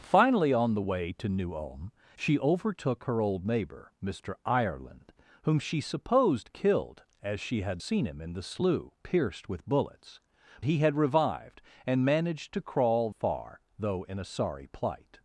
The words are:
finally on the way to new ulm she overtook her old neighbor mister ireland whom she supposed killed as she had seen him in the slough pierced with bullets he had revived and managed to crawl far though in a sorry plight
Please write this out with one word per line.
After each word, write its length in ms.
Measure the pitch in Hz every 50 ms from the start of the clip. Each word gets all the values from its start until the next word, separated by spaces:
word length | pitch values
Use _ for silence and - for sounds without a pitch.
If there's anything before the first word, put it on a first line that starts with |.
finally 500 | - - - 185 233 262 254 208 165 143
on 220 | 131 117 117 117 107
the 80 | 104
way 320 | 98 92 95 90 87 85
to 160 | 82 - - 104
new 260 | 95 95 92 87 85
ulm 380 | 78 78 67 69 67 82 104 _ _ _ - -
she 240 | - - - 151 127
overtook 640 | 127 143 170 175 - 220 190 - - 135 120 - -
her 160 | - 120 113
old 260 | 107 104 95 92 87
neighbor 460 | 104 117 117 95 78 67 62 - - _ _
mister 360 | 95 98 95 - _ - 95 _ _
ireland 680 | 110 120 127 117 95 73 65 65 64 - - - - - _ _ - - _ _
whom 160 | 156 156 147
she 200 | - - - 151
supposed 720 | - - - 147 _ - 233 262 262 202 139 110 - -
killed 520 | - - - 196 196 131 65 60 - - - _ _ _
as 180 | - 101 104 95
she 220 | - - 123 110
had 180 | 87 101 92 87
seen 240 | - - 226 214 143
him 160 | 87 73 73
in 100 | 80 82
the 100 | 87 92
slough 520 | 87 - - - 175 185 160 92 65 65 _ _
pierced 480 | _ - - 180 139 98 - - - -
with 180 | 98 85 - 107
bullets 520 | 135 143 104 - - _ - - - - _ _ _ _ _ - - - -
he 140 | 131 170 143
had 180 | 151 156 143
revived 680 | 147 151 135 127 160 156 123 82 62 110 123 _ - - - - - -
and 200 | 127 131 131 127
managed 460 | 135 147 160 165 170 165 147 - - -
to 80 | 202
crawl 480 | - - - 147 127 117 113 117 117 110
far 520 | 101 _ - 101 76 64 55 57 - - _ _ _
though 280 | - 104 104 95 90 92
in 140 | - 95 98
a 60 | 92
sorry 440 | - - - 113 90 71 69 69 -
plight 500 | - - - 107 67 - - _ - -